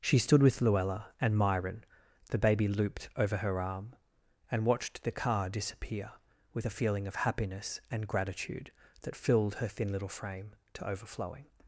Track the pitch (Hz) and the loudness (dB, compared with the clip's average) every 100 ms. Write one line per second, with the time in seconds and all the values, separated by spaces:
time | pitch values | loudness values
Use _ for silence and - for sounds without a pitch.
0 | - 127 - 147 139 - 120 101 95 95 | 4 2 6 8 8 6 4 4 2 -4
1 | - _ 117 107 101 95 92 95 - - | -8 _ 2 4 4 2 -2 -8 -16 -20
2 | _ _ - 104 110 107 104 101 104 - | _ _ -4 2 4 4 2 2 -2 -2
3 | - - 104 101 104 92 92 95 110 - | -10 -2 0 0 -2 -2 -2 -6 -10 -16
4 | _ _ _ _ _ 117 110 120 - - | _ _ _ _ _ 0 2 2 -2 -6
5 | 117 - 123 107 95 107 - - - 107 | -6 -2 0 0 0 -4 -6 -8 -8 -6
6 | 101 - _ _ _ 117 110 - 113 101 | -8 -14 _ _ _ -6 -6 -2 0 0
7 | 98 - 117 - 101 95 - - _ 113 | -4 -2 -2 -2 -4 -6 -8 -12 _ -6
8 | 107 101 95 92 - - - _ - _ | -2 -2 -2 -6 -8 -8 -10 _ -20 _
9 | - - - 117 104 - 113 - 104 98 | -12 -4 2 4 4 -2 -6 -4 -4 -2
10 | 98 - 101 95 101 - _ - - 98 | -6 -8 -8 -10 -12 -18 _ -10 -6 -8
11 | 107 - 90 135 143 _ | -8 -8 -8 -8 -18 _